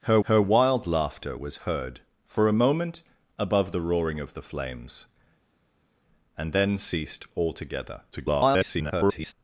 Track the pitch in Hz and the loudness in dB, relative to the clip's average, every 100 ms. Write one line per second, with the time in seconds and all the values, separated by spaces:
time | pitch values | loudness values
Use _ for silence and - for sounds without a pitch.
0 | - 110 107 110 98 110 127 127 87 82 | 4 2 6 4 6 4 4 2 0 0
1 | 78 - - 64 71 - - 78 65 64 | 0 -4 -10 -8 -8 -8 -4 -4 -6 -12
2 | _ _ _ - 107 107 123 160 170 - | _ _ _ 2 4 4 4 2 -4 -10
3 | _ _ _ - 98 101 90 90 85 85 | _ _ _ -6 2 2 2 -2 0 0
4 | 80 76 71 - - 71 65 62 60 - | 0 -2 -8 -12 -10 -8 -6 -8 -12 -16
5 | - _ _ _ _ _ _ _ _ _ | -16 _ _ _ _ _ _ _ _ _
6 | _ _ _ - 80 95 98 101 - 82 | _ _ _ -8 -2 2 2 0 -2 -4
7 | 76 - - - 82 - 73 71 - 50 | -4 -10 -10 -2 -2 -2 -8 -8 -8 -14
8 | _ - 69 71 135 139 95 85 76 90 | _ -6 -2 2 4 2 0 -2 -2 2
9 | 98 - 76 - | 2 0 -10 -10